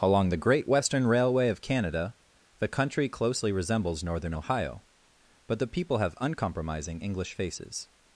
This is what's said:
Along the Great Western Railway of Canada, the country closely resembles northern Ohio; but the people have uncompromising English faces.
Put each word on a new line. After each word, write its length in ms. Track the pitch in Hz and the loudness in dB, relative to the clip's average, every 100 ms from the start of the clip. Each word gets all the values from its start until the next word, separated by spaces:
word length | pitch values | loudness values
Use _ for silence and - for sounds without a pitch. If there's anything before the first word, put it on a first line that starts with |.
Along 260 | 95 98 92 | 6 4 4
the 80 | 85 | 2
Great 300 | 107 143 - | 2 2 4
Western 380 | 139 - 139 | 2 2 2
Railway 420 | 123 120 127 127 123 | 4 4 4 4 2
of 140 | 95 | 0
Canada, 540 | - 131 92 80 90 - _ _ _ _ | -2 0 0 0 -4 -6 _ _ _ _
the 100 | 107 | -4
country 400 | - 139 - 139 | 0 -2 0 -2
closely 440 | - 117 127 110 | 0 -2 0 0
resembles 520 | 95 87 113 87 80 | 0 0 0 0 -2
northern 300 | 85 85 85 | -2 -2 -2
Ohio; 520 | 80 - 127 76 58 _ _ _ _ _ _ | -6 -2 -2 -2 -8 _ _ _ _ _ _
but 140 | - 113 | -6 -2
the 80 | 127 | -2
people 300 | - 175 117 | -4 -2 0
have 180 | 95 - | 0 0
uncompromising 800 | 135 160 101 - 80 78 76 82 | -4 -2 -4 -2 -4 -4 -6 -6
English 340 | 101 95 90 | -4 -4 -6
faces. 560 | - 90 - - - - _ _ | -4 -4 -4 -12 -12 -14 _ _